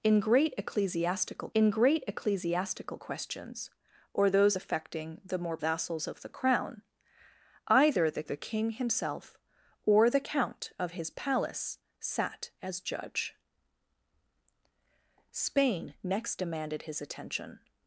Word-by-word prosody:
In 215 -1 +6
great 255 +8 +4
ecclesiastical 185 -2 -1
in 220 -1 +6
great 260 +8 +4
ecclesiastical 185 -2 -2
questions, - - -7 0.4
or 200 0 +5
those 200 0 +6
affecting 160 -3 -5
the 185 -1 -3
more 170 -2 -3
vassals 160 0 -1
of - - -8
the - - -9
crown, 255 -3 0 0.9
either 260 - +6
the 155 - -5
the 145 - -5
king 220 +7 -2
himself, 235 0 -2 0.5
or 215 +2 +8
the 275 +3 +3
count 280 -2 -2
of 180 -1 -2
his 165 -2 -5
palace, 270 -2 -2 0.2
sat - - -3
as 185 -1 -5
judge. - - -4 2.0
Spain 265 - +1
next 200 +5 -1
demanded 155 -4 -4
his 155 -2 -5
attention. 145 - -7
195 Hz, 120 wpm, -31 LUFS, 170-230 Hz, 2.0 s, or